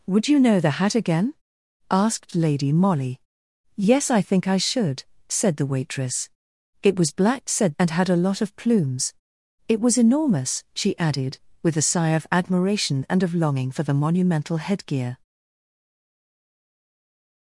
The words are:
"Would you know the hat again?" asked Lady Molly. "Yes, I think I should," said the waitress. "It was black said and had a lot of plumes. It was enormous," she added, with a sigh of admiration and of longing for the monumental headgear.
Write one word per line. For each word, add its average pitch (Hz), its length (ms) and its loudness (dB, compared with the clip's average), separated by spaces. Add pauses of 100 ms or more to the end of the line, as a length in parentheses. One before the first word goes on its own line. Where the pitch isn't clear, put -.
"Would 208 200 2
you 294 120 6
know 226 200 6
the 156 220 0
hat 202 140 0
again?" 190 400 0 (560)
asked 202 420 0
Lady 147 380 0
Molly. 151 480 0 (560)
"Yes, 226 340 2
I 226 120 2
think 185 260 0
I 190 100 0
should," 180 460 -4 (260)
said 175 280 -2
the 147 80 -2
waitress. 131 640 -6 (520)
"It 196 160 2
was 170 140 2
black 226 360 -2
said 170 300 -2
and 175 140 0
had 180 180 0
a 175 120 2
lot 190 200 -2
of - 140 -6
plumes. 147 580 -2 (540)
It 226 120 0
was 233 180 2
enormous," 233 680 2 (100)
she - 240 -2
added, 143 400 -2 (240)
with 160 160 0
a 147 80 0
sigh 165 240 0
of 160 220 0
admiration 180 760 -2
and 185 120 2
of 175 140 -2
longing 139 340 0
for 147 140 -6
the 143 100 -2
monumental 165 640 0
headgear. 147 640 -6 (2250)